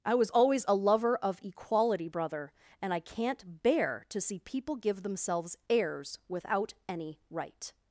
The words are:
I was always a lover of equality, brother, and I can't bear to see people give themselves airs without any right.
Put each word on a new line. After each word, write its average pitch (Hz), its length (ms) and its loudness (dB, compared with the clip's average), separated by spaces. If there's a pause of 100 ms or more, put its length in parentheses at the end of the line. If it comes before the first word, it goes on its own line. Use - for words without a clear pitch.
I 220 120 2
was 240 160 4
always 262 360 6
a 202 60 6
lover 214 440 4
of 190 260 -2
equality, 202 640 0
brother, 160 460 -6 (280)
and 190 140 -2
I 170 60 -2
can't 214 640 -6
bear 202 480 2
to 202 100 -4
see 185 180 -8
people 269 360 -6
give 208 260 -2
themselves 175 560 -4 (140)
airs 151 480 0 (100)
without 196 460 -4 (120)
any 160 320 -8 (120)
right. 151 420 -10 (180)